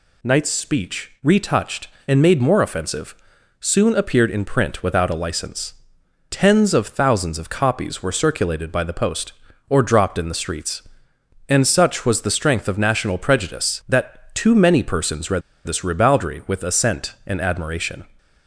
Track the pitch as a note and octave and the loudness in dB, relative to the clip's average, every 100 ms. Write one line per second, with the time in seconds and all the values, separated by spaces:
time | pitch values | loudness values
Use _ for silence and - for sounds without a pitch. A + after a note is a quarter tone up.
0 | _ _ A#2 C#3 D#3 - - D3 F2 - | _ _ 0 0 0 -6 -4 -4 -4 -10
1 | - _ C#3 G3 - B2+ E2+ - - _ | -14 _ 2 2 2 -2 -2 -12 -14 _
2 | - C3+ D#3+ E3+ B2 G3+ B2 E2+ D#2 D2 | 0 4 6 6 4 2 0 -4 -6 -8
3 | D#2+ - _ _ _ _ - G3 A3 A3 | -10 -18 _ _ _ _ 0 2 4 2
4 | - B2+ A#2 G#2 G2 - D#2 - F#2 F#2 | 0 2 2 0 -2 -2 -2 -2 -2 0
5 | F2+ E2 E2+ F2 D#2 D#2+ - - _ _ | 0 -2 -4 -6 -8 -10 -12 -14 _ _
6 | _ _ _ - G3 G#3+ G#3 D#3+ G#2 - | _ _ _ 2 4 6 4 2 -2 -2
7 | C3+ G#2+ F2 D#2+ D#2+ - C3 - D#2+ - | 0 2 -2 -6 -10 -2 -2 -2 -8 -6
8 | F#2 - D#3 D3+ F2+ D#2 D#2+ E2+ E2+ - | -6 -2 -2 0 -2 -2 -4 -4 -4 -2
9 | G#2 D2+ - - - _ _ C#3 B2+ A2+ | -4 -4 -10 -14 -20 _ _ 0 4 4
10 | F#2+ - E2 E2 - D#2 - - - - | 4 -2 -6 -6 -6 -8 -8 -10 -14 -20
11 | _ _ _ - - C#3 C3 - E3+ - | _ _ _ -20 0 2 4 4 2 2
12 | - A2 G#2+ - D#3 B2 - G2 G#2 A2 | 0 0 -2 -2 0 0 -2 0 0 0
13 | G#2+ F#2 - C3 F#2 B1+ - - - B2+ | -2 -4 0 0 0 -6 -6 -6 -2 -2
14 | - - - - A3 A3+ F3 D#3+ - F2 | -2 -16 -12 -2 4 6 6 4 2 -4
15 | - D#2 E2 F#2 - _ - E2+ F#2 E2 | -4 -6 -4 -4 -4 _ -8 -6 -4 2
16 | A#2+ C#3+ E2 C#2+ - F#2+ F2+ - A#2+ D2 | 4 4 0 -8 -6 -4 -2 0 -2 -2
17 | - - - F#2+ F#2 E2+ D#2+ E2+ - - | -10 -14 -8 -4 -2 -4 -6 -6 -8 -10
18 | E2 _ _ _ | -20 _ _ _